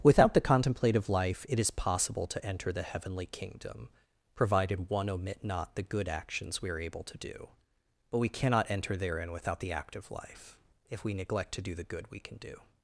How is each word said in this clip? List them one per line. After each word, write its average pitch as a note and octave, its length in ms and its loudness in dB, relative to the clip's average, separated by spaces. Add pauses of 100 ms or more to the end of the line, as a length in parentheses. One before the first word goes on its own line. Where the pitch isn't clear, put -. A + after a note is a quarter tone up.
"Without C#3 300 10
the D#3+ 80 6
contemplative B2 680 4
life F#2 380 2
it A2+ 120 2
is G#2+ 100 2
possible - 560 0
to - 180 -6
enter F#2+ 280 -2
the F2+ 100 -4
heavenly F#2 460 -6
kingdom, - 640 -10 (440)
provided F#2+ 560 2
one G2+ 200 2
omit F#2+ 340 -4
not F#2 320 -4
the G2+ 80 -2
good G2+ 240 -2
actions D#2+ 540 -6
we F#2+ 80 -4
are E2 100 -4
able E2 240 -6
to - 140 -14
do; - 320 -12 (600)
but A#2+ 100 0
we A#2 100 2
cannot A#2 420 2
enter G2+ 240 -2
therein E2+ 360 -2
without E2+ 280 -4
the F2 140 -4
active D#2+ 360 -8
life, - 480 -14 (320)
if - 140 -8
we G#2+ 100 -2
neglect F#2+ 400 -4
to - 80 -8
do F#2+ 140 -6
the E2+ 80 -8
good - 260 -10
we G2+ 100 -14
can - 180 -16
do." - 240 -14 (220)